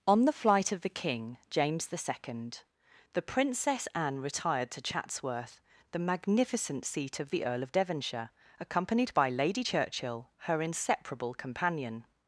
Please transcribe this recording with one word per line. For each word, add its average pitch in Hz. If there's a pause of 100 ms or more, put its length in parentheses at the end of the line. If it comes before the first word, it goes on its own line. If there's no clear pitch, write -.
On 214
the 294
flight 202
of 190
the 190
King, 120 (140)
James 156
the -
Second., 117 (500)
the -
Princess 269
Anne 143
retired 135
to 123
Chatsworth, - (300)
the 175
magnificent 185
seat 139
of 139
the -
Earl 123
of 131
Devonshire, 151 (280)
accompanied 226
by 135
Lady 151
Churchill, 127 (160)
her 160
inseparable 139
companion. 127 (240)